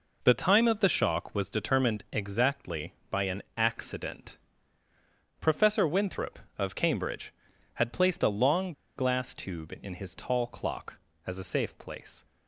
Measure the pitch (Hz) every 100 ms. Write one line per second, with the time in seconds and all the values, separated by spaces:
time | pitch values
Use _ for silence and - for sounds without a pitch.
0 | _ _ - 120 - 208 233 220 185 -
1 | 92 82 - 101 98 110 - 135 127 107
2 | - 110 101 101 131 139 - 80 80 _
3 | _ 101 98 95 - - 113 - - 90
4 | 80 - - - _ _ _ _ _ _
5 | _ _ _ _ - 151 214 - 165 175
6 | 202 - 80 - - - 98 - 170 110
7 | 87 53 - _ _ _ _ - 120 -
8 | 185 - 113 104 131 170 190 160 _ -
9 | 127 127 127 - - 85 78 - 101 90
10 | 92 - - 127 120 - 90 62 - -
11 | _ _ - 92 92 139 113 - - 78
12 | - - _ _